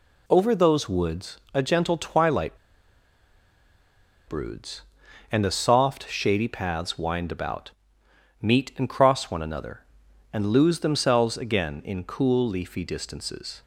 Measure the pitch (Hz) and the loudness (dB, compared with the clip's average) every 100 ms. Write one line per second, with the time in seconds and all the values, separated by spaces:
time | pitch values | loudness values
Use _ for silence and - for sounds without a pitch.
0 | _ _ _ 175 220 208 175 151 - 90 | _ _ _ 2 4 2 4 2 0 -2
1 | 85 85 - - _ 139 131 170 170 165 | -2 -4 -10 -18 _ -4 0 0 2 -2
2 | - 156 165 117 78 - _ _ _ _ | 0 2 4 2 -2 -8 _ _ _ _
3 | _ _ _ _ _ _ _ _ _ _ | _ _ _ _ _ _ _ _ _ _
4 | _ _ _ 73 58 57 - - - _ | _ _ _ -8 -8 -10 -14 -16 -18 _
5 | - - - 110 98 - - 123 135 - | -20 -20 -2 0 2 0 4 4 4 -2
6 | - - 107 101 113 - 90 82 87 - | -10 -2 0 2 0 -4 -4 -4 -6 -4
7 | 82 85 87 82 78 50 - _ _ _ | -2 -2 -4 -6 -6 -6 -12 _ _ _
8 | _ _ _ _ 104 123 131 - 127 - | _ _ _ _ 2 2 2 -6 -6 4
9 | 131 131 - 85 80 73 60 - _ _ | 4 4 -4 -6 -4 -6 -8 -14 _ _
10 | _ _ _ 110 101 120 160 160 160 143 | _ _ _ -4 2 4 4 2 -2 0
11 | 139 120 117 - 117 104 80 73 - 95 | 2 2 2 -2 -2 0 -2 -6 -6 -8
12 | - - 131 123 123 92 87 - 87 78 | -8 -2 2 2 0 -4 -6 -8 -6 -8
13 | - 90 - - - - | -8 -10 -10 -12 -14 -16